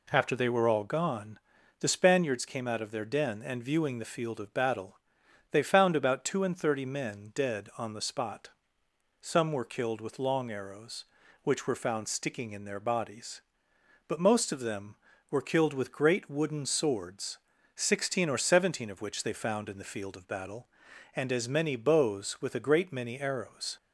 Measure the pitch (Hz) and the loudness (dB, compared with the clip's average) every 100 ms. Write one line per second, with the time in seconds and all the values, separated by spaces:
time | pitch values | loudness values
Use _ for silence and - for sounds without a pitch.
0 | - 139 - 123 123 120 117 107 104 151 | 2 0 2 0 2 4 4 4 0 -2
1 | 170 117 107 107 _ _ _ _ 147 - | -2 -4 -8 -18 _ _ _ _ -2 6
2 | 185 180 160 127 - 135 123 113 107 110 | 6 6 4 -2 -2 -4 -2 -2 -2 -6
3 | 107 143 143 104 139 123 120 160 151 120 | -2 0 0 -4 -6 -6 -2 0 0 -4
4 | 110 - 113 110 101 - 131 107 95 _ | -8 -6 -6 -6 -6 0 0 0 -6 _
5 | _ _ _ _ _ 156 135 196 190 151 | _ _ _ _ _ 0 6 6 6 4
6 | 127 135 - 196 190 175 156 135 131 139 | 2 2 -2 0 0 0 0 0 -2 -6
7 | 120 104 107 123 135 107 101 - 113 107 | -6 -8 -8 -2 0 -2 -6 -8 -6 -6
8 | - - 117 98 - _ _ _ _ _ | -6 -4 -6 -6 -16 _ _ _ _ _
9 | _ _ - 175 160 147 117 - 117 110 | _ _ 0 2 2 -2 -4 -2 -2 -2
10 | 110 - 131 135 120 101 98 98 117 - | -8 -4 0 0 -2 -8 -8 -14 -14 -14
11 | - _ - _ - 135 - 120 131 113 | -14 _ -20 _ 0 0 0 -2 0 -2
12 | - - - - 117 104 101 101 110 117 | -4 -4 -6 -6 -10 -10 -10 -6 -2 -2
13 | 101 107 - - _ _ _ _ _ _ | -2 -10 -16 -16 _ _ _ _ _ _
14 | _ 160 185 233 - 143 117 101 104 - | _ 4 6 6 2 -2 -4 -4 -8 -20
15 | _ _ _ 139 - 165 156 135 120 - | _ _ _ -4 2 4 4 2 -4 2
16 | 151 202 - 143 151 151 135 - 156 113 | 4 4 -2 -2 -2 -2 -2 0 2 0
17 | 87 101 - - _ _ _ - - 202 | -4 -10 -12 -12 _ _ _ -6 0 0
18 | - - 170 120 - 180 185 - 110 95 | 0 0 0 0 6 6 4 -2 -8 -6
19 | 104 - 120 101 117 107 104 98 101 110 | -8 -4 -6 -4 -2 -4 -6 -10 -10 -8
20 | 98 95 90 101 95 110 - _ - - | -8 -10 -8 -8 -8 -12 -16 _ -20 -20
21 | - - 131 123 117 147 165 127 117 160 | -8 -4 0 -2 0 0 0 0 4 6
22 | 120 98 - - 131 123 117 156 180 131 | 4 0 -8 -6 -6 -4 2 2 2 -6
23 | 120 127 139 131 98 - - - _ | -8 -6 -4 -4 -8 -10 -10 -10 _